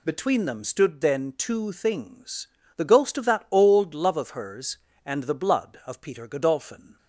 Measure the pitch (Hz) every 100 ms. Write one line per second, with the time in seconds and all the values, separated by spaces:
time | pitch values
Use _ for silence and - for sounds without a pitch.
0 | - 156 269 254 175 110 107 - 190 147
1 | 151 135 135 131 - 226 214 175 220 196
2 | 110 - - - - _ _ - 156 247
3 | 277 - 233 220 _ 190 202 202 190 147
4 | 180 160 123 127 98 104 131 - _ _
5 | - 143 127 135 190 135 - - - 127
6 | - 113 113 143 160 151 - - - _